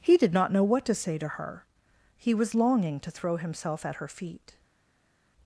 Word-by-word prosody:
He 350 +1 +9
did 175 - +3
not 185 0 +3
know 195 0 +4
what 245 +7 +2
to 225 - +2
say 170 -5 -3
to 155 -1 -6
her. - - -10 0.5
He 235 -1 +1
was 225 0 0
longing 230 - +2
to 170 - -11
throw 170 +1 -3
himself 160 -2 -6
at - - -6
her 155 - -9
feet. 170 +2 -13
185 Hz, 200 wpm, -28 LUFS, 165-230 Hz, 0.5 s, He